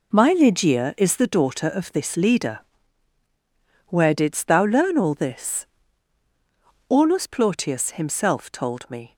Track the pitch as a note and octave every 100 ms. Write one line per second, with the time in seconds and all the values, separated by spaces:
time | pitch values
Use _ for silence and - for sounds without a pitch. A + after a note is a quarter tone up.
0 | _ G#3+ B3+ F4+ C4+ F3 E3+ B2 C3 -
1 | F#3+ - A#3+ F#3+ C3+ - D#3 F#3+ - D#3+
2 | - E3+ G3 A#3+ A#2+ G#2+ _ _ _ _
3 | _ _ _ _ _ _ _ _ _ F3
4 | D#3+ D3+ D3+ - - E3+ G#3 A#3+ F#4 D#4+
5 | F3 D3 C#3 A#2 - - - _ _ _
6 | _ _ _ _ _ _ _ _ _ C4
7 | D#4 F#4+ - - A3 E3+ - B2+ - -
8 | D#3 - G3+ C3 - - B2 B2 - A#2+
9 | A#2